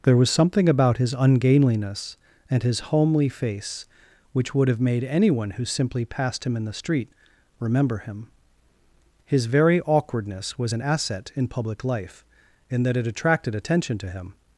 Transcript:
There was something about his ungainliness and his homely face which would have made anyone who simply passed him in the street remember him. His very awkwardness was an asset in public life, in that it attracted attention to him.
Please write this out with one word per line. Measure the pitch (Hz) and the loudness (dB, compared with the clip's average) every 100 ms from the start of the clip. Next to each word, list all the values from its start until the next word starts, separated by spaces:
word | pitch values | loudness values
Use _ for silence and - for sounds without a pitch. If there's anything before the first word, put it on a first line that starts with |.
There | - 123 | 4 4
was | 123 | 4
something | - 170 208 175 | 4 2 4 2
about | 135 127 117 | 4 2 2
his | 123 | -2
ungainliness | 127 135 131 127 143 135 110 101 98 - - _ _ _ | 2 4 4 6 6 4 2 -4 -10 -14 -18 _ _ _
and | 131 | 0
his | 160 151 | 0 -2
homely | - 156 156 156 139 | 0 2 4 2 0
face | - 123 101 - - - _ _ _ _ | -2 -6 -6 -10 -14 -16 _ _ _ _
which | 131 123 | -4 -2
would | 139 131 | 0 2
have | 117 | 2
made | 127 120 | 0 0
anyone | 127 156 214 127 104 | -2 2 2 2 -2
who | 98 | -6
simply | 120 - 127 127 | -6 -2 -2 -2
passed | 117 - 131 - | -6 -4 -4 -4
him | - | -6
in | 117 | -4
the | 110 | -6
street | - - 156 107 _ _ _ _ _ | -8 -4 -4 -4 _ _ _ _ _
remember | 117 127 139 107 | -2 2 0 -2
him. | - 101 110 _ _ _ _ _ _ _ _ _ | -8 -14 -16 _ _ _ _ _ _ _ _ _
His | _ 139 | _ 0
very | 113 139 160 175 | 2 4 4 4
awkwardness | - 151 - 120 101 95 - - | 2 0 0 -6 -6 -10 -10 -6
was | 120 | -4
an | 113 | -2
asset | 139 151 - 95 - | -2 -4 -4 -8 -8
in | - 123 | -6 -4
public | - 113 104 | -4 -6 -6
life, | 127 120 87 - _ _ _ _ _ | -6 -6 -8 -16 _ _ _ _ _
in | 123 | -2
that | 123 123 | 0 0
it | 117 | -4
attracted | 110 165 160 - | -2 0 0 -2
attention | 107 - 170 - 104 | -6 0 -2 0 -6
to | 92 | -6
him. | 92 90 - _ | -10 -14 -20 _